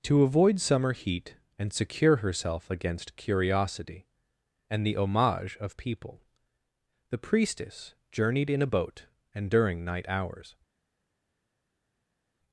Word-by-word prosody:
To 145 -1 +6
avoid 175 +9 +6
summer 130 -6 +3
heat 95 -7 -6 0.2
and 100 0 -4
secure 155 +9 +4
herself 90 -5 -4
against 90 -1 -5
curiosity 95 -1 -1 0.6
and 105 0 -1
the 105 - +1
homage 100 -1 +1
of 100 -4 -8
people, 120 -5 -9 0.9
the - - -4
priestess 215 -1 -2
journeyed 130 +7 0
in 140 0 +1
a 145 - +3
boat 130 - -2 0.3
and 100 -1 -5
during 95 -6 +3
night 90 +1 -5
hours. 95 -2 -6
105 Hz, 115 wpm, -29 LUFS, 95-135 Hz, 0.9 s, To